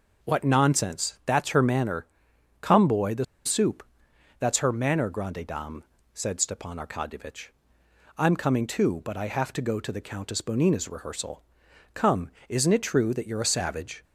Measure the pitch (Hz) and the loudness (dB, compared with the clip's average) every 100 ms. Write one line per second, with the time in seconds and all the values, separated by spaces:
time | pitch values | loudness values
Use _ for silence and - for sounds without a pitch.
0 | _ _ - 147 139 131 139 143 95 80 | _ _ -2 0 4 6 6 4 -2 -4
1 | - - - 135 - 147 127 127 120 85 | -8 -6 0 0 4 4 4 2 0 -4
2 | - _ _ _ _ _ - 180 180 104 | -8 _ _ _ _ _ 4 6 6 4
3 | 101 117 131 _ - - 196 - - _ | 0 -2 -6 _ -4 2 2 0 -16 _
4 | _ _ _ _ 120 - 135 113 131 160 | _ _ _ _ -2 0 0 0 0 0
5 | 110 98 98 90 85 76 76 78 _ _ | -2 -4 -6 -8 -8 -8 -8 -12 _ _
6 | _ - 110 90 - 98 - 85 76 85 | _ -8 -6 -4 -4 -4 -10 -10 -8 -6
7 | 76 76 76 - - _ _ _ _ _ | -6 -8 -14 -14 -18 _ _ _ _ _
8 | _ - 160 170 139 123 113 - 185 85 | _ 0 2 4 2 2 0 2 2 0
9 | 92 101 104 139 131 - 120 107 - 98 | -6 -6 -4 -2 -2 -2 -4 -4 -4 -8
10 | - 101 98 107 - 113 180 113 87 82 | -10 -12 -8 -6 -4 2 2 2 -4 -10
11 | 78 - - - _ _ _ - _ - | -10 -10 -10 -12 _ _ _ -20 _ 0
12 | 220 107 85 _ - 120 147 220 - 143 | 2 2 -2 _ -6 0 2 2 4 2
13 | 110 120 107 110 117 117 85 78 80 - | 2 -2 -4 -2 -2 0 -2 -4 -10 -14
14 | _ | _